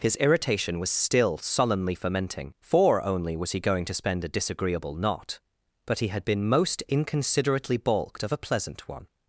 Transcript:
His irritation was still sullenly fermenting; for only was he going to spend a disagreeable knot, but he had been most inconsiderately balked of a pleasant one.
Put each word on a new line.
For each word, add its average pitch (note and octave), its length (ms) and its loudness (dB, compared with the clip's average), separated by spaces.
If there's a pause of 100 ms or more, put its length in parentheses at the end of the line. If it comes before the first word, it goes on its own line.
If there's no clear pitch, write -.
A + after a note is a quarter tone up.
His A2 140 2
irritation B2 640 2
was F2+ 100 -2
still G#2+ 480 2
sullenly G2 560 0
fermenting; F2+ 640 -4
for D#3+ 440 4
only F2 340 0
was F2 140 -4
he F#2+ 80 -2
going F2+ 260 0
to F#2+ 80 -6
spend F2+ 300 -2
a E2+ 40 -4
disagreeable E2+ 680 -2
knot, F#2 440 -4 (460)
but - 140 -2
he A2+ 100 0
had G2 160 -4
been G#2 240 0
most D3+ 400 0
inconsiderately C#3 880 0
balked A2 480 -2
of G#2 80 -4
a D3 60 -2
pleasant - 500 -6
one. - 200 -12 (220)